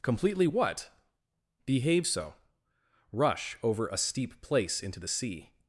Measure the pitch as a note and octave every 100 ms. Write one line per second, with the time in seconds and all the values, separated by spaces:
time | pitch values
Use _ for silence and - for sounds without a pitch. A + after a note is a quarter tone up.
0 | - A2+ G3 F#3 F3 A#3+ A2+ E2 - _
1 | _ _ _ _ _ _ - C3+ C#3 F3
2 | E3 F#2 D2+ - _ _ _ _ _ _
3 | _ G#2 C#3+ F#2+ - - A#2 G#2+ A2 F#2+
4 | - - A#2+ - - C#3 F#2 - G2 F#2
5 | F2 - B2 E2 - _